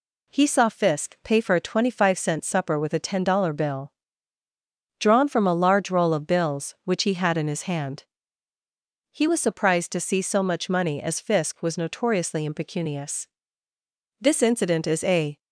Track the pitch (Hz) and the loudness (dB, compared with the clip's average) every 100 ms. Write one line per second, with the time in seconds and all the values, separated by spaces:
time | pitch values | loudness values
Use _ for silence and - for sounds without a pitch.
0 | _ _ _ - 285 - 226 - 196 147 | _ _ _ 0 2 4 2 2 0 0
1 | - - - 220 - 175 - 220 247 - | -6 -12 0 0 4 0 2 0 0 2
2 | 196 185 - 156 - 190 - 151 151 160 | 2 2 -2 -2 -2 -2 0 -2 0 -2
3 | - 196 185 190 180 147 151 135 139 _ | -2 -2 2 2 0 -2 -4 -4 -10 _
4 | _ _ _ _ _ _ _ _ _ _ | _ _ _ _ _ _ _ _ _ _
5 | 214 233 285 233 190 170 180 202 180 180 | 4 4 4 2 2 2 4 2 2 2
6 | 175 156 151 175 165 139 - - - 180 | 2 0 0 0 0 -4 -8 -10 -4 0
7 | 202 180 180 165 151 147 - 170 139 139 | 0 0 0 0 -2 -4 -4 -4 -6 -10
8 | _ _ _ _ _ _ _ _ _ _ | _ _ _ _ _ _ _ _ _ _
9 | _ - 311 330 226 - 196 175 - 175 | _ -2 0 2 0 0 2 2 -2 -6
10 | - 190 - 202 190 170 - 180 180 147 | -2 -2 0 0 0 -2 -2 -2 0 -4
11 | 160 - - 202 156 - 165 165 165 - | -6 -6 0 0 0 -4 -6 -4 -6 -4
12 | 240 202 165 156 151 151 160 180 160 143 | -2 -2 -2 -4 -6 -6 -6 -4 -4 -6
13 | 143 - - _ _ _ _ _ _ _ | -8 -10 -10 _ _ _ _ _ _ _
14 | _ _ 262 311 233 240 180 165 160 160 | _ _ 0 4 2 2 0 0 0 -2
15 | 196 175 147 147 _ | 2 0 0 -8 _